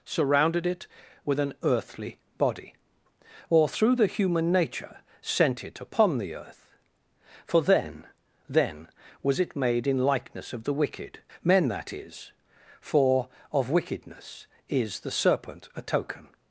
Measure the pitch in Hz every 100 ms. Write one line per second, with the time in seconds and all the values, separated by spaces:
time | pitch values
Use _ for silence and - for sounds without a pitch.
0 | - - 139 143 160 170 175 180 - -
1 | - - - 139 143 - 156 120 - -
2 | 104 - _ _ 135 113 - _ _ _
3 | _ _ - - - 165 151 - 220 247
4 | 196 - 190 170 165 185 156 - - -
5 | _ _ - - 147 120 95 - - -
6 | 208 131 92 76 - - _ _ _ _
7 | _ _ _ - - 170 151 175 80 78
8 | - _ _ _ - 143 120 76 82 _
9 | - - 139 139 175 143 123 120 131 131
10 | 131 135 - 92 - 117 110 143 151 -
11 | 67 - _ - 165 190 143 90 - 76
12 | 80 - - _ _ _ - - - 151
13 | 131 131 123 - - 147 123 165 - 95
14 | - 78 - - - _ _ 139 110 -
15 | 139 - 185 139 - - - - - 139
16 | - - 78 _ _